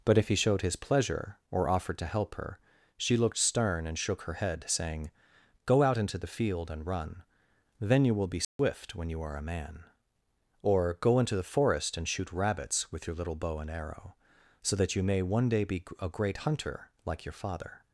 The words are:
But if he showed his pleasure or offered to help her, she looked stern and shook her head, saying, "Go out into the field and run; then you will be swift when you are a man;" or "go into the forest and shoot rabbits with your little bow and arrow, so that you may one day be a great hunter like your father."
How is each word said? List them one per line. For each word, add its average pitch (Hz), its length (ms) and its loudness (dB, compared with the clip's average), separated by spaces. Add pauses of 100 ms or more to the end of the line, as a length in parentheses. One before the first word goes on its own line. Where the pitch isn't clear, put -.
But 107 120 6
if 107 100 4
he 107 80 2
showed 101 260 2
his 90 140 -2
pleasure - 640 0 (120)
or 92 200 2
offered 92 300 0
to 85 60 -4
help 104 300 -2
her, - 240 -8 (380)
she - 200 2
looked 113 200 2
stern 92 500 2
and 82 100 -4
shook - 260 -2
her 82 100 -6
head, 82 340 -4
saying, 80 440 -2 (540)
"Go 135 180 6
out 131 140 4
into 104 200 0
the 90 100 -6
field 87 440 -2
and 78 140 -8
run; 90 380 -4 (560)
then 123 260 4
you 117 100 4
will 98 120 0
be 90 120 -4
swift - 560 -4
when 82 160 -4
you 80 100 -4
are 76 160 -6
a 73 60 -8
man;" 80 400 -8 (800)
or 90 320 4
"go 120 260 4
into 117 160 0
the 92 160 -4
forest 104 460 2
and 82 100 -4
shoot - 240 -4
rabbits 92 580 -2
with - 160 -10
your 82 100 -6
little 85 200 -4
bow 80 240 -4
and 76 100 -6
arrow, 80 460 -10 (460)
so - 120 0
that 95 220 2
you 95 80 2
may 95 180 2
one 113 280 2
day 107 160 2
be 92 180 -4 (160)
a 95 80 -6
great 101 400 -2
hunter - 420 -6 (140)
like 80 220 -6
your - 80 -10
father." - 480 -10 (120)